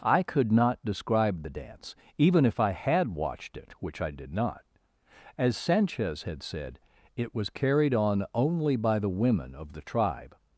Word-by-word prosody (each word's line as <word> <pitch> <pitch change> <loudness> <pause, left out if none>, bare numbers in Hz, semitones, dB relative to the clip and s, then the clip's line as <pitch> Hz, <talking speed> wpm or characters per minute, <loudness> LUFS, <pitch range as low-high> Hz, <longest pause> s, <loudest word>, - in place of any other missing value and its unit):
I 180 - +4
could 135 -10 0
not 120 +2 +4
describe 105 -3 0
the 80 - -10
dance 70 - -13 0.2
even 165 -1 +6
if 120 0 +1
I 105 -3 +3
had 90 - +1
watched - - -6
it, - - -17
which - - -9
I 75 - -2
did 70 0 -14
not. 115 +4 -2 0.8
As 125 -2 +1
Sanchez 170 - 0
had - - -9
said, - - -9 0.4
it 120 0 -5
was 105 -3 -3
carried 140 +2 +2
on 105 -3 +2
only 150 +2 +1
by 110 -1 +1
the 105 -1 -1
women 95 - 0
of 75 0 -14
the - - -12
tribe. - - -3
110 Hz, 175 wpm, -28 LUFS, 100-135 Hz, 0.8 s, even